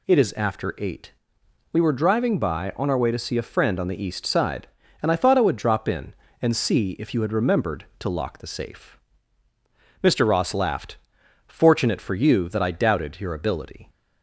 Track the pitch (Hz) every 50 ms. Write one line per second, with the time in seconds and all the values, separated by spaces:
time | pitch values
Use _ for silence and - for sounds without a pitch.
0 | _ - 185 151 123 101 - 107 107 101 - - - 95 - - 101 95 76 -
1 | - - _ _ _ _ _ _ _ _ _ _ _ _ - 170 165 160 139 120
2 | 151 180 208 240 247 240 220 151 107 90 82 80 90 98 - - 135 143 139 127
3 | 120 117 117 117 - - 120 117 113 - - 185 160 113 95 90 90 90 95 95
4 | 101 90 - - - - - 175 139 87 67 65 - _ _ _ _ _ _ _
5 | - 156 165 165 - 254 269 262 233 190 139 107 - 117 110 110 - 117 92 73
6 | 65 - - _ _ _ _ _ - 120 117 - - - 196 127 104 92 90 -
7 | 107 - - 117 110 104 110 110 113 143 202 165 - 82 73 73 - _ _ _
8 | - 104 90 82 71 67 - - - - - - 71 - - - - - - _
9 | _ _ _ _ _ _ _ _ _ _ _ _ _ _ _ _ _ _ _ _
10 | - 185 - - 131 107 101 90 92 - - 95 95 82 71 - - - - -
11 | _ _ _ _ _ _ _ _ _ _ - - 160 160 156 - - 120 101 -
12 | - - 98 92 127 156 127 98 87 87 - 101 90 90 85 - 117 110 104 87
13 | 78 71 78 - 101 90 82 78 87 110 95 - - - - - - _ _ _
14 | _ _ _ _